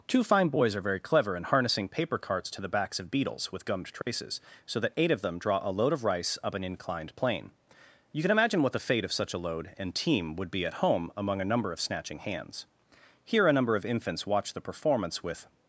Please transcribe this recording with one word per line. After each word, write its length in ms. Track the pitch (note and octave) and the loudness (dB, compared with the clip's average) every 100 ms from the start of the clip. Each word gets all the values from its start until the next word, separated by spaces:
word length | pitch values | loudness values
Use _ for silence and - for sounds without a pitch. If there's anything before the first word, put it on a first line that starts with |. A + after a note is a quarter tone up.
| - | 2
Two 160 | C4 | 2
fine 260 | A3+ G3+ F3+ | 6 4 6
boys 260 | D3 A#2 | 4 2
are 60 | G2+ | 2
very 180 | G2 F#2+ | -2 -2
clever 360 | - D#3 G#2 | 2 2 2
in 80 | F2 | -4
harnessing 440 | E2+ C3+ B2 - F#2+ | 2 2 4 0 -2
paper 300 | - E3 A2+ | -4 -2 -4
carts 320 | - F#2+ - | -2 -4 -4
to 100 | - | -8
the 80 | F#2+ | -2
backs 300 | G#2 F#2+ - | -2 -2 -6
of 120 | F2+ | -2
beetles 400 | C#3 C3+ - - | 0 0 -4 -8
with 140 | F#2 | -8
gummed 220 | - F#2+ E2+ | -4 -4 -4
traces, 540 | - - A#2 - - - - | -6 -6 -6 -8 -12 -12 -20
so 140 | - A#2 | -6 -2
that 140 | A2 - | -2 2
eight 140 | E3+ | 2
of 100 | C3 | 2
them 180 | F#2 E2+ | 0 -2
draw 280 | G#2+ G2 G2+ | 0 2 2
a 80 | |
load 180 | F#2+ B2+ | 2 2
of 100 | D#3 | 2
rice 340 | A2 F2+ E2+ - | 0 0 -2 -4
up 120 | G#2+ | -4
an 100 | F#2+ | -4
inclined 500 | F#2 F2+ - E2+ D#2 - | -6 -6 -6 -6 -8 -2
plane. 360 | B2+ F2 G1+ _ _ - - _ _ | 0 0 -6 _ _ -20 -20 _ _
You 100 | D3+ | -2
can 80 | F3+ | 2
imagine 320 | G#3+ A3+ F#3+ | 4 4 4
what 80 | C3 | 2
the 80 | A2+ | 0
fate 240 | - A#2+ | 0 2
of 80 | F#2 | 2
such 220 | - G2+ | 2 -2
a 40 | F#2 | -2
load 360 | E2+ E2 D#2+ - | -4 -4 -8 -8
and 160 | F#2 | -6
team 420 | - E3+ B2+ E2 D#2+ | -2 2 2 0 -4
would 140 | F#2 | -4
be 160 | G2 E2 | -2 -4
at 160 | - | 0
home 300 | F#3 G#2 E2 - | 2 2 0 -4
among 240 | G2+ G2 | -2 -2
a 60 | F#2+ | 0
number 260 | A#2+ G2+ | 0 0
of 80 | E2 | -4
snatching 380 | - E2+ - D2+ | -6 -6 -8 -10
hands. 460 | - F2 G1+ - - _ _ - - _ | -6 -8 -8 -16 -18 _ _ -20 -20 _
Here 220 | - A3+ F3+ | 0 4 6
a 80 | |
number 220 | C3+ A#2+ G#2+ | 6 4 2
of 100 | G#2 | 0
infants 400 | A#2 - E2+ - | -2 -2 -6 0
watch 280 | G2+ - | 0 0
the 80 | - | -10
performance 600 | - - D#3 B2+ F2 - | -10 -2 0 2 0 -4
with 280 | F2 D#2+ - _ | -8 -8 -14 _